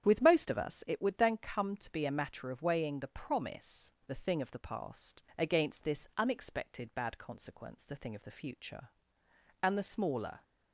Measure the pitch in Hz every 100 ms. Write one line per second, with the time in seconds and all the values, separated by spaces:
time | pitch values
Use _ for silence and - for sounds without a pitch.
0 | 202 208 302 339 - 110 - - - 165
1 | 196 185 226 220 - - 196 196 - 160
2 | 143 147 143 - 127 127 170 170 151 143
3 | 131 - - 269 123 - - - - _
4 | - 131 - 170 123 - - - - -
5 | - - - - 165 170 151 - 156 147
6 | - - 233 254 - - - - 117 -
7 | 120 - - 113 - - 117 - - 143
8 | 123 104 - - 143 - - - 123 _
9 | _ _ _ _ _ _ 185 202 190 -
10 | 185 127 95 - _ _ _